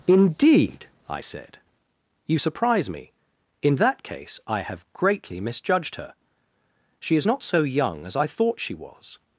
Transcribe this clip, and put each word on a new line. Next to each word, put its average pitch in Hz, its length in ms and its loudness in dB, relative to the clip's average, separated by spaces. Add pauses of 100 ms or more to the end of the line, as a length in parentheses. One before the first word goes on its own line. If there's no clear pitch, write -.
"Indeed!" 185 800 4 (200)
I 71 140 -6
said. - 380 -14 (680)
"You 156 140 0
surprise 190 520 0
me. 73 240 -12 (500)
In 143 140 4
that 226 260 2
case - 440 -12
I 107 140 -2
have 92 320 -10
greatly 185 480 -2
misjudged 156 540 -4
her. - 180 -14 (880)
She - 160 0
is 156 120 2
not 254 180 0
so 165 200 2
young 123 420 -2
as 95 120 -8
I 147 100 0
thought 226 320 -2
she - 160 -8
was." - 440 -16 (200)